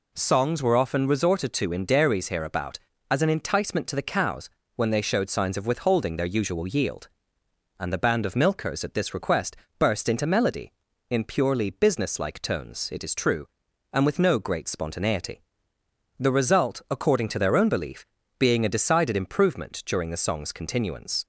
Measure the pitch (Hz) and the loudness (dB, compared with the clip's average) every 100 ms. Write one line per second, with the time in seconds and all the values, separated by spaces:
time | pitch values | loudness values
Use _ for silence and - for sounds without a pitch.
0 | _ - - 139 139 160 127 120 131 139 | _ -8 2 4 4 2 4 4 4 0
1 | 135 143 170 190 127 - 92 87 95 131 | 2 2 2 2 -2 -2 -2 -2 2 2
2 | 156 101 - 87 80 78 71 - _ _ | 4 0 -2 -4 -4 -6 -6 -12 _ _
3 | _ 139 156 156 - 202 208 170 - 139 | _ 0 2 0 0 -2 0 -6 -4 -6
4 | - 196 143 67 - _ _ - 113 107 | -4 -2 -2 -4 -14 _ _ -2 0 0
5 | - 104 98 - 92 95 104 123 185 185 | 0 -2 0 0 -2 -2 -4 0 2 2
6 | 92 82 87 107 101 85 92 139 120 55 | 0 -2 -2 0 -2 -2 -2 -2 -2 -4
7 | - _ _ _ _ _ _ _ 90 90 | -18 _ _ _ _ _ _ _ -4 0
8 | 117 117 101 120 170 196 90 69 73 - | 0 0 0 2 2 2 -6 -6 -6 -4
9 | 101 92 - 151 92 - _ _ 139 107 | -4 -6 0 0 0 -12 _ _ 2 2
10 | - 113 151 196 220 - 55 _ _ _ | 0 0 0 2 0 -2 -12 _ _ _
11 | _ 117 110 - 135 131 104 - 214 180 | _ -4 -2 0 2 2 -2 2 2 2
12 | 92 - 76 - - 85 58 - - - | -4 -2 -6 -6 -4 -4 -4 -10 -8 -6
13 | 80 - - 85 71 _ _ _ _ 135 | -6 -2 0 -2 -6 _ _ _ _ 2
14 | 139 143 180 127 98 85 - - 78 82 | 2 4 2 2 0 -2 -4 -6 -6 -2
15 | 104 98 - - _ _ _ _ _ _ | -2 -2 -4 -14 _ _ _ _ _ _
16 | _ - 131 135 127 185 123 - - 139 | _ -2 2 2 4 2 2 -4 -8 -2
17 | - 127 110 104 98 135 220 104 71 - | 2 2 0 0 2 4 2 0 -4 -10
18 | - _ _ _ 123 117 110 110 - 165 | -20 _ _ _ 2 4 2 0 2 2
19 | 143 101 95 - 196 - 71 - - 95 | 2 0 -2 2 2 2 -10 -10 -4 -2
20 | 82 85 - 78 73 - 95 123 101 65 | -2 -2 -2 -4 -6 -8 -4 -2 -2 -6
21 | - - | -6 -6